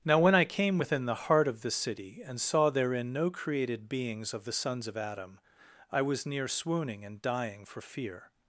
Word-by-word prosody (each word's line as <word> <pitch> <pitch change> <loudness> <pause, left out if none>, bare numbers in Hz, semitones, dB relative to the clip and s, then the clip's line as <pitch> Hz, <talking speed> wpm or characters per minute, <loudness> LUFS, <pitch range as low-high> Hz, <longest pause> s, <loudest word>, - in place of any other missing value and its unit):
Now 155 -2 +6
when 180 +4 +8
I 180 -3 +9
came 200 -1 +1
within 150 -3 0
the 115 -2 -3
heart 155 -1 +7
of 115 -5 -3
the - - -4
city 95 0 -4
and 125 -2 -8
saw 155 +3 +5
therein 125 -3 0
no 160 +6 +1
created 130 -10 -3
beings 115 -5 -4
of 115 0 -8
the 120 - -6
Sons 120 -2 -2
of 110 - -9
Adam 100 -3 -8 0.5
I 135 - +2
was 140 0 -1
near 140 -2 -3
swooning 155 -13 -2
and 105 +1 -14
dying 115 -5 -3
for - - -13
fear. - - -10
125 Hz, 205 wpm, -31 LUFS, 110-150 Hz, 0.5 s, I